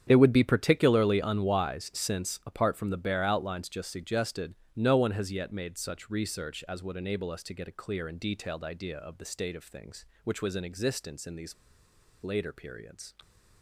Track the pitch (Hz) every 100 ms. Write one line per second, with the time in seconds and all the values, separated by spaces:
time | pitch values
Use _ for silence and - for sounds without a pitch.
0 | - 131 135 123 117 113 - 160 143 117
1 | 104 101 107 104 98 98 82 67 - -
2 | - 95 92 - - - 110 - 104 92
3 | 95 92 95 104 95 90 90 95 - 95
4 | 85 113 113 - 85 - _ - 120 131
5 | 120 101 95 95 87 101 87 87 - 87
6 | - 107 104 - 76 - - 92 92 90
7 | 95 101 90 82 - 90 87 - - 98
8 | 82 85 104 101 - 82 80 85 92 76
9 | - 82 - - 90 82 - 69 53 -
10 | - _ - 110 104 92 87 92 123 131
11 | - 73 - 82 82 - _ _ _ _
12 | _ _ 92 104 85 - 69 58 55 -
13 | - - - _ _ _